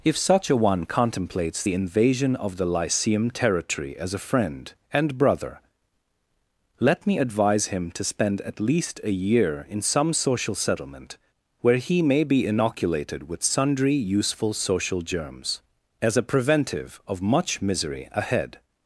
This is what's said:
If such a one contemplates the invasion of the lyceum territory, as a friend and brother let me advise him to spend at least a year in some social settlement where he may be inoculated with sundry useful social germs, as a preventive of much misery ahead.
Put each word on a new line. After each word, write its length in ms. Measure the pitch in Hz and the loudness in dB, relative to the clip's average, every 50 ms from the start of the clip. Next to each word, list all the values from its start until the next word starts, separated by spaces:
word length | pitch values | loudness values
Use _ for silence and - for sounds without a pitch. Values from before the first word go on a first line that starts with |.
| _ | _
If 140 | 160 147 | 2 0
such 320 | - - - 185 190 - - | 2 4 4 4 4 4 2
a 60 | 143 | 2
one 300 | 120 107 101 95 90 80 | 4 4 4 2 2 -2
contemplates 760 | - - 123 120 117 - 98 90 87 - 95 85 82 - - | -2 0 2 2 2 0 -4 -6 -4 -4 -4 -4 -2 -4 -2
the 120 | - 104 87 | -2 -2 0
invasion 640 | 92 95 90 85 107 113 135 131 123 139 135 127 | 0 -2 0 2 4 4 4 2 2 0 -2 -2
of 180 | - - 104 90 | -2 -4 -8 -4
the 100 | 90 92 | -2 -2
lyceum 680 | 87 87 85 85 78 - - - 113 107 107 113 120 | 0 0 0 0 0 -2 -2 0 0 2 2 0 -2
territory, 680 | - - - 113 95 85 78 - - - 71 69 67 | -2 0 2 2 2 0 -2 -4 -6 -6 -6 -8 -8
as 160 | - 85 92 98 | -6 -6 -6 -6
a 120 | 92 - | -6 -2
friend 480 | - - 131 107 82 71 67 65 - - _ _ _ - | 0 2 2 2 0 -4 -8 -14 -16 -20 _ _ _ 0
and 260 | 143 156 151 131 127 | 0 0 0 0 2
brother 420 | 143 123 92 76 - 64 65 - _ _ _ _ _ _ _ _ _ _ _ _ _ _ _ _ _ _ _ _ _ _ _ _ | 4 4 4 2 -4 -12 -12 -16 _ _ _ _ _ _ _ _ _ _ _ _ _ _ _ _ _ _ _ _ _ _ _ _
let 240 | 117 135 175 - - | 2 2 2 2 0
me 140 | 208 196 | 0 0
advise 500 | 160 139 123 104 107 101 101 104 107 - | 2 0 0 2 2 4 4 4 2 0
him 220 | - 101 92 87 85 | -2 -4 -4 -4 -6
to 140 | - - 98 | -6 -6 -6
spend 360 | - - - 113 101 101 95 | -6 -2 -2 0 0 0 -2
at 180 | - - - - | -4 -10 -6 -4
least 420 | 107 110 151 170 - - - - - | 0 0 0 0 0 -4 -10 -8 -4
a 60 | 107 | -4
year 560 | 98 92 92 98 117 120 104 82 73 71 76 | -2 -2 0 2 4 4 4 2 0 -6 -10
in 140 | - 98 104 | -8 -8 -4
some 320 | - - - 147 147 165 160 | -4 0 0 2 2 2 0
social 400 | - - 139 127 117 - - 101 | 0 0 0 0 0 -2 -4 -4
settlement 640 | - - - 95 82 73 67 69 67 65 - - _ _ _ _ _ _ _ _ _ | -2 -2 -2 -2 -2 -4 -14 -14 -18 -16 -18 -20 _ _ _ _ _ _ _ _ _
where 160 | - 120 120 | 4 4 4
he 260 | 127 123 - 180 180 165 | 4 2 2 2 4 4
may 200 | 143 131 147 160 | 4 4 4 4
be 220 | 139 135 131 90 | 4 2 2 2
inoculated 840 | 95 107 110 110 113 - - - 87 82 76 73 - 78 71 69 | 2 2 2 2 0 0 -2 -2 0 0 -2 -4 -6 -8 -10 -8
with 160 | 73 85 - - | -10 -8 -4 -4
sundry 520 | - - 139 135 143 143 131 135 139 147 | -2 0 0 0 0 0 0 0 0 0
useful 580 | 147 110 92 98 104 104 - - - 113 107 107 | 0 0 0 0 0 0 0 -2 -2 -2 -2 -2
social 480 | - - - 95 87 - - 95 90 | -4 -2 0 0 0 0 -2 -4 -4
germs, 600 | 85 82 92 85 78 67 65 65 65 - - - _ _ _ _ _ _ _ _ - | -4 -4 -6 -6 -6 -8 -12 -10 -8 -8 -8 -8 _ _ _ _ _ _ _ _ 0
as 140 | 113 104 | 2 2
a 60 | 123 104 | 2 0
preventive 800 | - - 135 120 135 156 151 135 - - 76 65 65 - - _ | 2 0 0 2 4 2 2 2 0 -4 -6 -6 -8 -16 -18 _
of 120 | - 101 87 | -6 -4 -2
much 440 | 95 104 120 165 180 - - - 98 | 0 2 2 2 0 -2 -6 -2 -2
misery 440 | 98 95 80 82 76 69 65 65 - | -2 0 -2 -2 -4 -6 -8 -10 -6
ahead. 480 | - 107 104 - 123 104 71 62 - - _ _ _ _ _ | -4 -4 -2 0 -2 -2 -2 -4 -10 -20 _ _ _ _ _